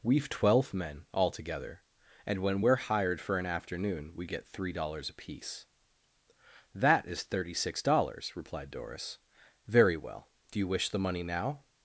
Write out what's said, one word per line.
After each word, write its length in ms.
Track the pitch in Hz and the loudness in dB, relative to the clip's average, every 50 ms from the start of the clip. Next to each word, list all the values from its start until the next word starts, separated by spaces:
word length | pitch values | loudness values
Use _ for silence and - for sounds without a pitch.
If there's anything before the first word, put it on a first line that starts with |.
| - | 4
"We've 260 | 113 131 147 139 - | 4 2 2 2 -2
twelve 440 | - - - 104 110 127 139 - - | -2 4 6 6 8 6 4 2 -4
men, 320 | 92 87 78 73 73 - _ - | -4 -4 -4 -8 -12 -16 _ 2
altogether, 720 | 95 92 87 - - 80 82 80 71 65 55 - - _ _ _ _ _ - - - - | 2 2 2 2 -4 -8 -6 -6 -6 -6 -8 -10 -14 _ _ _ _ _ -20 -20 -12 -6
and 160 | - 104 95 | -4 -2 0
when 220 | 92 98 95 98 | 2 2 2 4
we're 260 | 104 120 127 127 - | 6 4 4 4 2
hired 320 | - 107 104 98 90 90 - | 0 0 2 2 2 0 -2
for 180 | - - 98 | -2 -2 -2
an 80 | 92 90 | 0 0
afternoon 680 | 90 85 85 - - 90 87 98 101 92 78 73 80 87 | -2 -4 -4 -4 -6 -4 -2 -2 -2 -2 -4 -6 -10 -8
we 120 | 87 90 | -8 -6
get 200 | 82 85 73 - | -6 -6 -8 -8
three 260 | _ - - 95 92 | _ -6 -4 -4 -4
dollars 380 | 82 85 78 78 78 78 73 - | -2 -2 -4 -4 -4 -6 -8 -10
apiece." 560 | - - - - 76 69 - - - - - _ _ _ _ _ _ _ _ _ _ _ _ _ _ _ _ - - - _ _ | -12 -12 -12 -12 -12 -10 -10 -12 -12 -14 -16 _ _ _ _ _ _ _ _ _ _ _ _ _ _ _ _ -20 -20 -20 _ _
"That 340 | _ 98 113 139 160 120 - | _ 2 4 4 4 4 2
is 180 | 90 87 - - | -4 -8 -8 -4
thirty 280 | _ - 98 90 87 | _ -2 -2 -2 -4
six 300 | 87 - - 87 80 - | -4 -4 -4 -4 -4 -2
dollars," 560 | - 135 151 147 92 65 - - - - - | 2 2 4 4 2 0 -4 -10 -12 -10 -10
replied 340 | 87 73 - - 76 69 69 | -10 -10 -8 -8 -8 -8 -8
Doris. 500 | 67 65 60 55 62 - - - - _ _ _ _ _ - - _ _ _ | -10 -10 -10 -10 -10 -10 -10 -12 -12 _ _ _ _ _ -20 -20 _ _ _
"Very 280 | - 104 120 110 95 82 | 4 6 8 8 8 4
well; 320 | 78 64 62 50 50 - _ _ _ _ _ | 0 -6 -10 -12 -14 -16 _ _ _ _ _
do 80 | - 104 | -2 -2
you 80 | 98 | 0
wish 220 | 90 95 92 - - | 0 0 -2 0 -2
the 100 | - 98 | -2 0
money 240 | 95 92 90 87 87 | 0 0 0 -2 -4
now?" 400 | 85 87 87 98 131 147 139 _ _ _ _ | -2 -2 -2 -2 -4 -4 -6 _ _ _ _